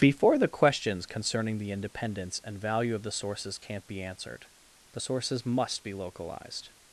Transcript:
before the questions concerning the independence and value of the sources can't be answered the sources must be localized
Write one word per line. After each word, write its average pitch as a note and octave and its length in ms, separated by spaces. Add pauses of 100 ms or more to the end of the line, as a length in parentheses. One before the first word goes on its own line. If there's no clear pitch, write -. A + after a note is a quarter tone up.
before G3+ 380
the G#3+ 80
questions G#2+ 580
concerning A2 540
the G#2 120
independence G2 720
and G#2 160
value A2+ 360
of G#2 80
the G#2+ 100
sources G2+ 480
can't G2+ 280
be G2 160
answered F#2 420 (480)
the - 80
sources C3 480
must B2 380
be G2+ 100
localized - 760 (220)